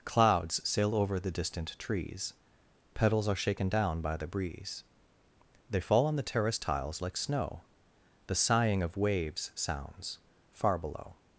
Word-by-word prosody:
Clouds 95 -8 +5
sail 105 +1 +2
over 100 -2 +2
the 95 +1 -3
distant 85 -1 -4
trees, - - -4 0.6
Petals 110 -1 +3
are 100 - +3
shaken 95 0 0
down 95 -6 +1
by 80 0 -2
the 75 - -6
breeze, 95 -3 -6 0.8
They - - 0
fall 115 +7 +5
on 155 -1 0
the 130 -7 -3
terrace 110 -1 +1
tiles 75 +6 -3
like 90 0 -5
snow; - - -2 0.7
The - - -1
sighing 115 -4 +5
of 85 +2 -3
waves 95 -6 0
sounds, 70 - -5 0.3
far - - +1
below. - - -10
100 Hz, 150 wpm, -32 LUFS, 85-110 Hz, 0.8 s, Clouds